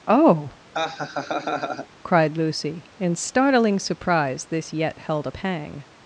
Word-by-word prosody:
"Oh!" 165 - +6 1.5
cried 160 -3 +4
Lucy, 160 0 -2
in 175 -3 0
startling 240 0 +4
surprise 165 -7 0
this 160 -1 -5
yet 155 -1 -2
held 150 -4 -4
a - - -3
pang. 150 -1 -6
165 Hz, 110 wpm, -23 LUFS, 150-185 Hz, 1.5 s, Oh